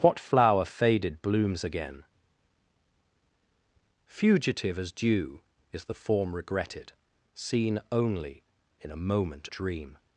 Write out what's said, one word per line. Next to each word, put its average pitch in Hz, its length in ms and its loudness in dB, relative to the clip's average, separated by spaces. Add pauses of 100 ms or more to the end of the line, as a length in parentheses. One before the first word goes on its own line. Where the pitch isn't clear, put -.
What 170 160 6
flower 110 480 4
faded 101 560 0
blooms 101 420 0
again? 78 420 -8 (2000)
Fugitive 131 720 2
as 90 120 -6
dew 92 500 0 (300)
Is - 140 -10
the - 80 -8
form 98 420 -2
regretted, - 580 -6 (420)
Seen 110 440 -2 (120)
only 98 500 -2 (400)
In 76 80 -12
a 78 140 -8
moment 90 460 -2
dream. 80 500 -8 (180)